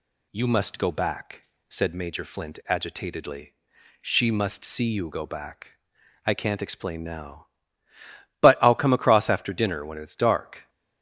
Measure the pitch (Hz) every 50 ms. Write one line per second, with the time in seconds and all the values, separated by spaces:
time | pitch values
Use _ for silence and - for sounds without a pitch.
0 | _ _ _ _ _ _ - 104 123 120 120 107 98 - - - 101 92 82 -
1 | 90 82 76 - - _ - - _ _ _ _ _ _ - - 101 90 80 90
2 | 90 85 - - 80 - - 98 85 76 78 - - - 92 90 87 85 _ -
3 | - 90 - 82 76 73 73 71 73 - _ _ _ _ _ _ _ - _ _
4 | - - - - 123 117 110 104 104 95 - - - - - - 123 117 110 101
5 | 87 80 73 82 78 73 78 76 73 71 - _ - - _ _ _ _ _ _
6 | _ _ _ _ _ 110 104 - - 107 104 101 101 - - _ - 92 82 82
7 | 82 82 82 80 76 71 73 78 - _ _ _ _ _ _ _ _ _ _ -
8 | - - - - - _ _ _ - 139 131 - - 120 120 - - 139 127 123
9 | - 131 113 104 - - 101 - - - 92 87 113 101 87 76 73 78 78 78
10 | 78 - - - 120 117 98 76 - - - - - _ _ _ _ _ _ _